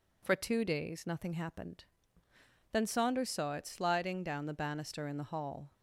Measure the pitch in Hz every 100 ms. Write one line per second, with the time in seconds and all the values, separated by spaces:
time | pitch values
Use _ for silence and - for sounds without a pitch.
0 | _ _ - 185 - 226 208 147 165 165
1 | - 165 180 165 165 - - - - _
2 | _ _ _ - - _ _ 220 220 240
3 | 233 254 247 - 147 147 - - 175 175
4 | 185 185 170 147 147 151 147 147 151 -
5 | 147 147 147 160 143 147 143 _